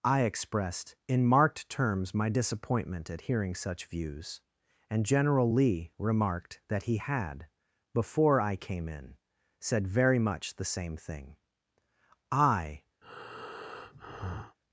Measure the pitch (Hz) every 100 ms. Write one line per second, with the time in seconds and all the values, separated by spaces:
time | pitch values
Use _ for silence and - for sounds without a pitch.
0 | 120 139 117 - - 107 92 - - -
1 | - 127 120 131 151 - - - 123 98
2 | 92 107 107 110 113 110 - 120 82 90
3 | 80 82 - 120 95 87 98 87 - 85
4 | 78 73 85 - _ _ _ _ _ 110
5 | 107 139 147 139 120 113 135 85 85 -
6 | 104 110 104 87 - - _ 104 120 110
7 | - 139 87 71 - _ _ _ _ 120
8 | 110 - 156 135 104 95 - 90 82 76
9 | 67 65 _ _ _ _ - 113 95 104
10 | 131 127 110 80 - - 92 - 85 80
11 | - 76 67 71 _ _ _ _ _ _
12 | _ _ _ 131 147 101 78 76 _ _
13 | - - - - - - - - - -
14 | - - 92 87 110 _ _